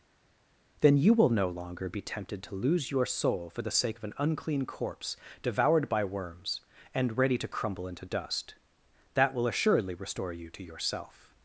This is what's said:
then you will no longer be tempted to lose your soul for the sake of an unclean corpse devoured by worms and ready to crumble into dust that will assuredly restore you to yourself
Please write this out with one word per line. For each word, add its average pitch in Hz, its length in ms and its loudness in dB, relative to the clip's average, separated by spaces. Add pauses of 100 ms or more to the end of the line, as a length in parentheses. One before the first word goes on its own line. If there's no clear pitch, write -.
(800)
then 143 160 8
you 165 160 6
will 196 180 6
no 101 180 4
longer 90 400 -6
be 98 140 -6
tempted 98 420 -8
to - 100 -10
lose 139 360 0
your 131 160 2
soul 92 420 -2
for - 140 -8
the 104 80 -4
sake - 280 -2
of - 80 -10
an 104 140 -6
unclean 147 480 0
corpse - 500 -6 (260)
devoured 135 460 2
by 107 160 0
worms 92 580 -6 (320)
and 123 240 0
ready 131 200 4
to 110 100 -4
crumble 92 400 -4
into 92 180 -10
dust - 520 -6 (600)
that 135 200 2
will 120 120 2
assuredly 110 480 2
restore 92 380 -6
you 85 180 -10
to 98 120 -14
yourself 85 800 -8